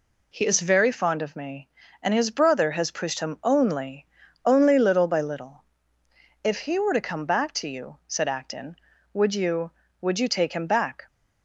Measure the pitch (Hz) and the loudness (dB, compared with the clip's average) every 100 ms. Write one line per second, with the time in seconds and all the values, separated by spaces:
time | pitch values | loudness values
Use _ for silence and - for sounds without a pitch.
0 | _ _ _ - 208 202 175 190 233 240 | _ _ _ -2 0 0 2 4 4 0
1 | 175 160 147 147 139 139 - _ - _ | -2 -2 -6 -10 -14 -14 -18 _ -20 _
2 | 190 220 226 220 320 269 156 160 165 - | 0 0 0 2 4 4 2 0 -4 -4
3 | 170 - 160 160 240 285 240 147 135 139 | -6 -4 -6 -4 0 2 2 0 -6 -14
4 | _ _ - _ - 269 285 277 214 180 | _ _ -20 _ 2 4 6 6 4 4
5 | 175 165 147 147 131 139 _ _ _ _ | 2 0 -2 -8 -12 -20 _ _ _ _
6 | _ _ _ _ 220 208 - 370 415 262 | _ _ _ _ -4 -4 -4 -2 0 0
7 | - 165 151 190 302 - 156 131 135 151 | -2 -8 -2 -2 -2 -6 -8 -10 -14 -18
8 | _ - 147 131 - 120 139 170 _ _ | _ -4 -2 -4 -10 -14 -14 -16 _ _
9 | _ 202 208 202 180 165 165 _ _ _ | _ -2 0 0 -2 -2 -6 _ _ _
10 | 185 185 247 - 165 170 165 226 151 - | -4 -2 -2 0 -2 -2 0 0 0 -8
11 | - _ _ _ | -20 _ _ _